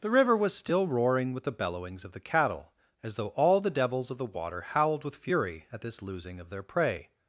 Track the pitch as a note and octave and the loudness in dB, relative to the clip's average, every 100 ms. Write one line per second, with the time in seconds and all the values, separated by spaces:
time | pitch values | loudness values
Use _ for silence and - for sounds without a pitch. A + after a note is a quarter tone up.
0 | G#3+ B3+ B3 A3 G3+ - - F3 F#3+ B2 | 4 4 6 4 2 0 0 0 2 2
1 | A#2+ B2+ B2+ B2+ - A2 F#2 F2 F2+ F#2 | 4 2 0 -4 -6 -2 -2 -2 -8 -10
2 | F#2 F#2+ - D#3+ C#3 D#2 - _ _ _ | -12 -14 0 2 2 0 -10 _ _ _
3 | A2+ G#2+ G#2 - D#3 G3 G3 C#3+ B2+ C3 | -8 -6 -4 2 4 4 2 0 0 0
4 | B2 B2+ B2 F2+ E2+ F2 - D3+ D#3 D3+ | -4 -6 -6 -4 -4 -6 -2 2 2 0
5 | C#3+ - - D#3 G2 D#2+ _ A2+ A#2 - | -6 -10 -2 0 0 -6 _ -10 -10 -8
6 | F#2+ F#2 F2+ F2+ E2+ G2 G2 F3 D3 F2 | -8 -8 -10 -12 -10 -12 -4 0 0 0
7 | - _ | -10 _